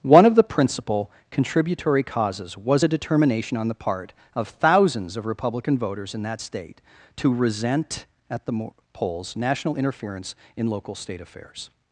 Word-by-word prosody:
One 145 +9 +11
of 230 - +8
the 225 0 +9
principal 110 - -1 0.2
contributory 150 +2 +1
causes 100 -7 -4
was 135 +10 +2
a 165 - +6
determination 145 -7 +1
on 110 0 -2
the 115 - -2
part 95 -4 -5 0.2
of 115 -4 -3
thousands 115 - +3
of 110 - -7
Republican 120 +5 -2
voters 100 -3 -6
in 110 - -7
that 110 0 -6
State - - -10 0.3
to 140 -4 +2
resent 120 +5 -1 0.2
at 120 - -7
the 115 -3 -4 0.3
polls 85 +3 -6
National 140 +6 -1
interference 105 -8 -5 0.2
in 115 0 -2
local 105 0 -6
State 95 -2 -10
affairs. 85 -7 -15
115 Hz, 155 wpm, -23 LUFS, 105-140 Hz, 0.3 s, One